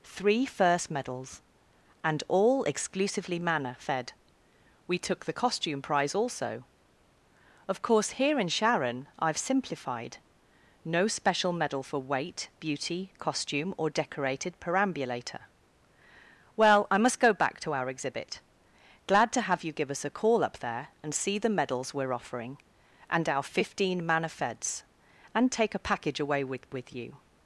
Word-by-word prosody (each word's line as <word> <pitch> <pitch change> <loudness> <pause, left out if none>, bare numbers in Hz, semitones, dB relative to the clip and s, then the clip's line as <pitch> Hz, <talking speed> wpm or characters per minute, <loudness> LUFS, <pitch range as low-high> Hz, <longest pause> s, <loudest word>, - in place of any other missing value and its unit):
Three 205 +6 +2
first 175 -9 +3
medals, 130 -3 -7 0.6
and 155 -2 0
all 235 +8 +5
exclusively 190 -4 -2
manna 155 -7 -1
fed. 125 -2 -4 0.7
We 180 0 0
took 185 -1 -4
the 160 - -5
costume 170 - 0
prize 145 +2 +1
also. 235 +4 -2 1.0
Of - - -3
course 220 -4 +4
here 275 +2 +2
in 195 -6 +1
Sharon 150 - +2
I've 160 -2 +1
simplified. 265 -1 -3 0.7
No 170 +4 +2
special 185 -5 +1
medal 145 -5 -2
for 145 +2 -5
weight, 140 +4 -4
beauty, 170 +5 -4
costume, 155 +3 -2
or 160 0 0
decorated 145 +2 -3
perambulator. 170 -10 -1 1.1
Well, 210 -2 +8
I 195 - +5
must 245 +4 +4
go 240 -2 +8
back 200 - +1
to 155 - -3
our 130 -1 -1
exhibit. 130 0 -7 0.7
Glad 210 +4 +6
to 250 - +3
have 180 -5 0
you 160 - -4
give 150 -2 -3
us 140 - -4
a 145 - -3
call 225 +8 +3
up - - -2
there 120 +4 -6
and 150 -1 -6
see 195 +6 +1
the 235 +2 +1
medals 130 - -1
we're 135 -2 -2
offering, 125 +2 -8 0.5
and 165 -1 +2
our 140 -3 +1
fifteen 180 +4 -1
manna 165 0 +2
feds, - - -4 0.5
and 250 +3 +4
take 220 -3 +1
a 200 - -6
package 160 -8 -1
away 145 -1 0
with 130 -1 -8
with 130 -2 -9
you." 120 -3 -11
165 Hz, 150 wpm, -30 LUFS, 140-200 Hz, 1.1 s, Well